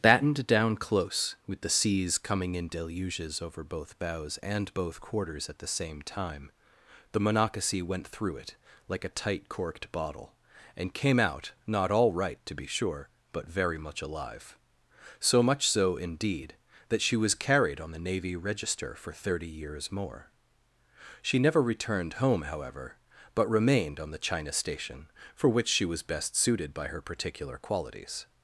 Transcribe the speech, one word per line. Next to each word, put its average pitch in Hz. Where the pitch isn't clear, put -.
Battened 135
down 110
close, -
with 95
the 104
seas 95
coming 90
in 87
deluges 82
over 82
both 76
bows 85
and 101
both 87
quarters 82
at -
the 80
same 78
time, 76
the 107
Monocacy 104
went 90
through 87
it -
like 95
a 95
tight -
corked -
bottle, -
and 90
came 135
out, 80
not 101
all 110
right, 92
to -
be 69
sure, 76
but 90
very 87
much 76
alive; 73
so 123
much 135
so, 95
indeed, 87
that 110
she -
was 110
carried 120
on 80
the 80
Navy 90
Register -
for -
thirty 85
years 76
more. 98
She -
never 151
returned 110
home, 113
however, 67
but 110
remained 110
on 76
the 78
China 78
station, -
for 139
which 117
she -
was 85
best -
suited 87
by 76
her 78
particular -
qualities. -